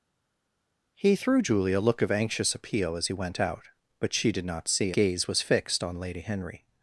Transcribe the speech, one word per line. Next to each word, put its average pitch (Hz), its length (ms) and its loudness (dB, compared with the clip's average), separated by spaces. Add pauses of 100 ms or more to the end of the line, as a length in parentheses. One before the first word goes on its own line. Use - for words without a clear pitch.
(960)
He 202 160 4
threw 262 280 2
Julie 95 320 2
a 98 80 2
look 117 200 4
of 95 80 2
anxious 107 460 0
appeal 87 400 -4
as 85 120 -4
he 98 60 -4
went 92 240 -6
out. 87 300 -2 (320)
But - 140 -2
she 117 180 2
did 90 140 -4
not 82 240 -6
see 95 240 0
gaze 92 340 2
was 95 140 -2
fixed - 420 0
on 87 160 -6
Lady 90 220 -8
Henry. 95 440 -8 (160)